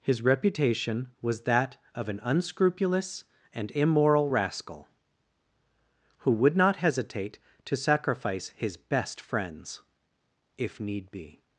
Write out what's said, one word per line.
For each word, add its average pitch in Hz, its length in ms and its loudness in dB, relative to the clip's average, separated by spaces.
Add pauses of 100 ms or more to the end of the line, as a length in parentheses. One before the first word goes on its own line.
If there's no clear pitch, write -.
His 120 200 0
reputation 127 880 2 (120)
was 117 200 -2
that 127 360 2 (160)
of 110 160 -6
an 101 140 -4
unscrupulous 180 1000 0 (300)
and 107 180 -6
immoral 151 580 4
rascal, 95 600 -4 (1300)
who 131 120 2
would 131 240 4
not 190 220 2
hesitate 123 640 -4 (260)
to 143 100 -2
sacrifice 127 800 -2
his 101 220 -6
best - 420 -4
friends, 87 600 -8 (760)
if 113 220 -6
need 101 320 -6
be. 82 300 -16 (160)